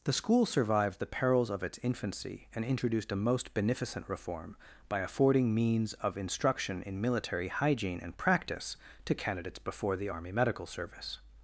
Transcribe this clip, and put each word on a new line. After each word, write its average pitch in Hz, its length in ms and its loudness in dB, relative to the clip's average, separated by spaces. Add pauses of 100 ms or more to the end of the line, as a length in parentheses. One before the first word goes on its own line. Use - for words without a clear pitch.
The 139 100 0
School 233 340 4
survived 104 500 4
the - 140 -4
perils 127 400 4
of 98 100 -2
its 90 220 -4
infancy, 117 720 -4
and 113 100 -4
introduced 120 460 0
a 101 120 0
most 120 300 0
beneficent 107 560 -2
reform 87 480 -6 (320)
by 98 120 0
affording 131 520 4
means 113 400 2
of - 240 -2
instruction 101 640 -2
in 98 180 -6
military 101 500 -2
hygiene 110 500 0
and 90 180 -10
practice - 600 -2 (280)
to - 80 0
candidates 92 460 -4
before - 360 -2
the 101 140 -4
Army 85 240 -6
Medical 110 340 0
Service. - 540 -10 (240)